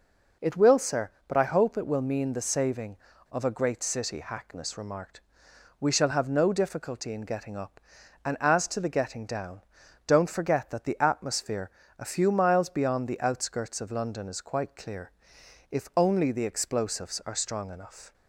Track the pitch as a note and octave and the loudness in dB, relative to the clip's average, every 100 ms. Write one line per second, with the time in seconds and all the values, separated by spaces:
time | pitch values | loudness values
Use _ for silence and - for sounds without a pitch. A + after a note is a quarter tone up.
0 | _ _ _ _ D#3+ F3 G#3+ C4+ - B2+ | _ _ _ _ -4 6 8 8 4 -2
1 | G#2 _ _ C3+ C3 E3 A3+ - C#3+ C#3 | -4 _ _ 2 4 4 2 0 -2 -2
2 | C3 C#3 C3+ A#2+ - D3 C3 A#2+ A2 G2 | 0 -2 -2 -4 -2 0 0 -2 -8 -14
3 | _ _ _ - B2+ A2 B2+ A#2 - B2+ | _ _ _ -4 -4 0 -2 0 -4 -4
4 | A#2 D2+ - A2 - F2+ D#2 - G#2 G2 | -6 -8 -10 -12 -12 -12 -10 -10 -10 -10
5 | F#2 - _ _ - - - _ C#3+ C#3 | -12 -18 _ _ -20 -20 -20 _ 0 2
6 | C#3+ C#3+ C3 C#3 F3 F#3+ F#3+ D#3+ - B2 | 2 2 0 2 4 2 0 -4 -8 -10
7 | A#2+ G#2+ G#2+ G#2+ - G2+ F#2+ _ _ - | -8 -8 -6 -8 -8 -10 -10 _ _ -20
8 | - _ C#3 C#3+ D3 E3+ - G#3+ F3 C#3 | -20 _ -6 0 4 4 2 -4 0 0
9 | B2 A#2+ G#2+ A2 F#2 F#2+ _ _ - _ | -2 -6 -6 -6 -6 -12 _ _ -20 _
10 | - D3+ E3+ - E3+ D3+ - A#2 - - | 4 4 4 -2 0 0 0 -6 -4 2
11 | D3+ - C#3 - - G#2 F#2+ _ _ - | 2 2 -4 -6 -4 -6 -6 _ _ -14
12 | - - F#3+ G3 F3+ F3+ F3 D3 C3+ B2+ | -8 2 2 4 4 4 2 0 2 0
13 | B2 - B2+ B2+ - A#2+ A2 - G#2 A#2 | -2 0 -2 -2 -4 -6 -6 -8 -6 -4
14 | A#2 A2 G2 F#2 - C#3 C#3 - - G2 | -4 -6 -8 -10 -6 -4 -4 -10 -12 -12
15 | F2+ _ _ - - - _ C#3 - - | -12 _ _ -20 -20 -20 _ -6 -2 2
16 | F3+ G3 D3 A#2 A2+ - - B2 A2 - | 4 4 2 2 -2 -4 -2 0 0 -4
17 | F#2 - - G#2+ - A2 F#2+ F2+ F#2+ - | -8 -8 -6 -6 -4 -6 -6 -12 -14 -20
18 | - _ | -20 _